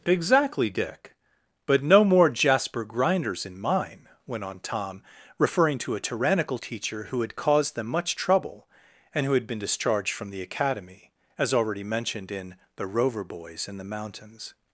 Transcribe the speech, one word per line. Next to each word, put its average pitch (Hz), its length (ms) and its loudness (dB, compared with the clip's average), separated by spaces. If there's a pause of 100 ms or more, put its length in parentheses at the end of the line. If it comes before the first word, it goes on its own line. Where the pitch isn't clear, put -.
"Exactly, 180 640 2
Dick. 90 400 -4 (560)
But 139 160 4
no 185 200 8
more 180 280 8
Jasper 127 520 2
Grinders 117 640 0
in 95 160 -12
mine," 120 480 -2 (160)
went 113 180 -6
on 95 160 -8
Tom, 98 440 -6 (340)
referring 156 400 4
to 123 160 -4
a 104 60 -2
tyrannical 135 580 0
teacher 110 500 -8
who 123 140 -4
had 113 160 -4
caused 147 400 2
them 110 120 -4
much 165 280 -4
trouble, - 500 0 (480)
and 139 120 0
who 139 80 2
had 120 120 2
been 110 140 -6
discharged 104 540 0
from 104 160 -10
the 98 120 -8
academy, 92 680 -4 (260)
as 127 160 0
already 107 300 0
mentioned 107 480 -4
in 92 240 -8 (220)
"The 101 80 -4
Rover 113 400 0
Boys 85 420 -12
in 101 80 -12
the 95 80 -10
Mountains." 107 680 -12 (200)